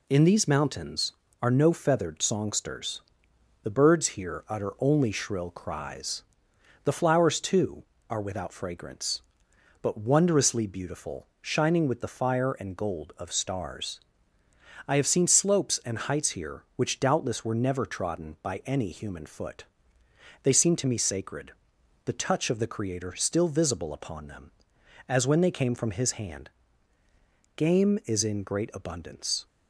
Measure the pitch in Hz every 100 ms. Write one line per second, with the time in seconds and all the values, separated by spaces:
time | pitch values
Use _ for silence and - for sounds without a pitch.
0 | _ 139 160 214 165 143 151 - 73 78
1 | - _ _ _ 123 127 156 165 - 127
2 | 87 78 - 107 107 - - 64 - -
3 | _ _ _ _ _ _ - 107 151 165
4 | - - 90 78 - 107 101 - 135 151
5 | 123 98 - 98 87 - - 78 71 67
6 | 67 - _ _ _ _ _ _ - -
7 | 170 165 165 - - 190 147 - - _
8 | _ 110 101 98 90 - 92 87 71 -
9 | - - _ _ _ _ _ _ 117 107
10 | 107 147 175 151 - 117 107 90 90 85
11 | - 67 - _ - - 156 170 147 120
12 | - - 127 127 131 - 98 90 107 85
13 | 76 - 85 - - 95 76 - - -
14 | _ _ _ _ _ _ - - - 143
15 | 135 180 175 - 196 202 147 - 120 113
16 | - 147 - 98 76 69 _ - 123 -
17 | 131 156 131 110 113 113 127 135 107 -
18 | 90 82 78 80 98 98 - 139 98 -
19 | 107 85 76 - 92 - - _ _ _
20 | _ _ - - 139 131 170 170 135 117
21 | - 98 - 76 - - _ _ _ _
22 | - - - 190 - 110 113 - 98 87
23 | 90 - - 160 175 147 165 87 80 73
24 | - 78 73 69 69 _ _ _ _ -
25 | - 127 123 156 180 - 127 120 117 104
26 | 123 - 101 73 67 _ _ _ _ _
27 | _ _ _ _ _ - 156 180 202 202
28 | - 107 107 104 95 101 113 98 87 85
29 | 85 - - - - _